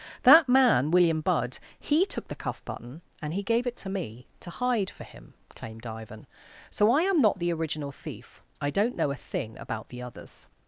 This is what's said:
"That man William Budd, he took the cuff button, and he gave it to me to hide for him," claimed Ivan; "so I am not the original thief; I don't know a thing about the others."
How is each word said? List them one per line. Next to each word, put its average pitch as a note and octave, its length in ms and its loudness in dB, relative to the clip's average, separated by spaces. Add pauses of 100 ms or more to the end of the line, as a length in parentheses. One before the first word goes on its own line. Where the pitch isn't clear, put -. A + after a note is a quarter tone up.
(240)
"That D4 260 8
man G#3+ 400 4
William E3 320 4
Budd, B2+ 380 0 (200)
he E4 280 2
took - 200 -4
the - 60 -8
cuff - 320 -6
button, A#2+ 380 -8 (180)
and D3+ 140 -4
he G3 80 -2
gave A#3 240 0
it A#3+ 100 -4
to - 100 -4
me B2+ 380 -4 (140)
to - 100 -8
hide A#3+ 400 0
for - 140 -12
him," A2+ 320 -14 (200)
claimed A2 300 -8
Ivan; A2 400 -8 (440)
"so G#3 200 2
I C#4 120 4
am F#4 180 2
not A3 200 4
the F3 120 0
original D#3 400 -2
thief; - 500 -10 (180)
I D3 120 -2
don't G#3+ 240 0
know D3 160 0
a C3+ 40 -2
thing A#2 440 -6
about A2+ 300 -6
the B2 120 -8
others." - 460 -8 (200)